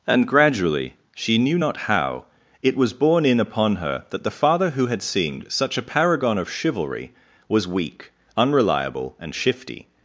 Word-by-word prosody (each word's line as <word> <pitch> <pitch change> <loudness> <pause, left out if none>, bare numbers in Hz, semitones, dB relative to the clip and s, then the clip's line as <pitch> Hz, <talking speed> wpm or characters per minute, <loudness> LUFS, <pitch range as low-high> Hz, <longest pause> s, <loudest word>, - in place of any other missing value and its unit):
And 125 0 +4
gradually, 95 - +3 0.2
she 115 0 +1
knew 140 +9 +2
not 155 -3 -1
how, 65 -1 -1 0.4
it 130 0 +2
was 125 -4 +2
borne 160 +2 +3
in 125 -3 +4
upon 110 -2 0
her 70 -7 -5
that - - -6
the - - -2
father 170 +5 +2
who 135 -3 0
had 115 -5 -4
seemed 80 -8 -2
such - - -1
a - - -2
paragon 145 - +1
of 85 - -5
chivalry, - - -4 0.3
was 110 -3 +1
weak, 90 -4 -6 0.3
unreliable, 65 - +1
and - - -11
shifty. - - -3
115 Hz, 165 wpm, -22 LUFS, 90-145 Hz, 0.4 s, And